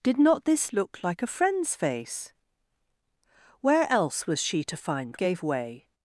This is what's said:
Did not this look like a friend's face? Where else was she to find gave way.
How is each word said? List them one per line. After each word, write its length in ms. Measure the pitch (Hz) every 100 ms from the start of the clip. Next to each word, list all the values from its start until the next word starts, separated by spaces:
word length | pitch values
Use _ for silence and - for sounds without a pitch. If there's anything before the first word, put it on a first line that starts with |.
Did 140 | 254 254
not 280 | 302 294
this 280 | - 311 -
look 300 | 202 196 -
like 180 | 180 175
a 60 | 240
friend's 480 | - 370 392 330
face? 580 | - 156 120 117 - - _ _ _ _ _ _ _ _ _ _ _ _ _
Where 260 | 269 311 311
else 380 | 240 165 -
was 160 | - 151
she 220 | - 156
to 140 | 147 156
find 380 | - 139 127
gave 260 | - 185 175
way. 460 | 151 135 120 120 _ _